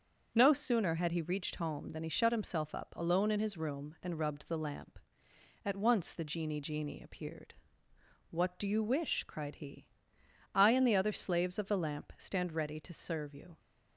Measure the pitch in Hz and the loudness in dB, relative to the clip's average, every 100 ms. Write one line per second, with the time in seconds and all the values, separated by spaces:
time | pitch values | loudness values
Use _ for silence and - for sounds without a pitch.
0 | _ _ _ 220 262 277 - 233 190 160 | _ _ _ 6 8 8 4 2 2 2
1 | 175 170 160 190 - - 165 151 160 160 | 2 0 0 -2 -2 -4 -4 -4 -6 -6
2 | 160 - 226 233 196 165 156 - - - | -4 2 2 2 0 -2 -2 -6 -8 -4
3 | 170 185 214 208 214 165 160 143 147 165 | 2 2 2 0 -2 -2 -4 -4 -8 -8
4 | 180 156 151 147 - 160 151 143 - - | -6 -2 -2 -4 -6 -4 -2 -6 -10 -18
5 | _ _ _ - - _ 202 196 220 226 | _ _ _ -20 -20 _ -6 0 2 2
6 | - - 151 170 156 151 143 151 147 123 | 0 -6 -4 -2 -2 -4 -4 -4 -4 -6
7 | 123 - 151 165 - - _ _ _ - | -14 -10 -10 -10 -16 -20 _ _ _ -20
8 | - _ _ 160 175 - 196 214 214 277 | -20 _ _ -2 -2 0 0 0 2 0
9 | 349 - - - 147 - 139 131 - _ | 0 -4 -4 -6 -8 -8 -10 -12 -20 _
10 | _ _ _ _ - 196 208 254 254 202 | _ _ _ _ -4 4 6 6 6 4
11 | 202 202 - 175 180 196 196 196 156 147 | 4 0 2 2 2 -2 -2 0 0 -4
12 | - - - 185 180 160 151 156 - 165 | -8 -12 -4 -2 0 -2 -4 -6 -8 -10
13 | - 160 147 143 - - _ _ _ | -4 -4 -4 -10 -14 -18 _ _ _